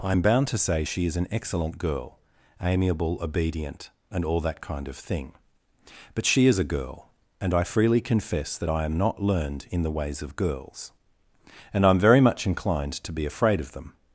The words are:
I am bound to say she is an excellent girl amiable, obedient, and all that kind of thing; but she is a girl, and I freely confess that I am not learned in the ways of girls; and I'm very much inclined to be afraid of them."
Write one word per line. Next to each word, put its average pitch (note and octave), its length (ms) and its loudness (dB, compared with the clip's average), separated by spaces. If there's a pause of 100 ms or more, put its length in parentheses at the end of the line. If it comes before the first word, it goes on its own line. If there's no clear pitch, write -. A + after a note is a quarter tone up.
I F#2+ 100 0
am F#2 100 4
bound A#2+ 260 4
to A2+ 100 -4
say D#2+ 280 0
she F2 220 -2
is D#2+ 100 -2
an F2 160 0
excellent E2 480 -4
girl C#2 340 -4 (460)
amiable, F2+ 640 0
obedient, D#2 680 -4 (200)
and F2 140 -2
all D#2+ 160 0
that D#2 200 -4
kind C#2+ 280 -8
of C#2 80 -12
thing; - 360 -6 (800)
but A2+ 100 -4
she B2+ 220 4
is G#2+ 140 4
a D#2 120 -2
girl, C#2 380 -6 (300)
and F#2 120 0
I F2 120 4
freely A#2 360 2
confess F#2+ 580 -2
that E2 120 -2
I D#2+ 160 0
am D#2 140 -2
not G2 260 -2
learned D2+ 460 -2
in F2 140 -2
the D#2 80 -2
ways D2 300 -6
of C#2+ 140 -10
girls; D2 560 -6 (800)
and G2 140 2
I'm F#2+ 120 8
very A2 220 8
much - 260 4
inclined D#2+ 460 -2
to - 220 -10
be D#2 120 -4
afraid G2+ 360 0
of - 100 -10
them." C#2 220 -14 (220)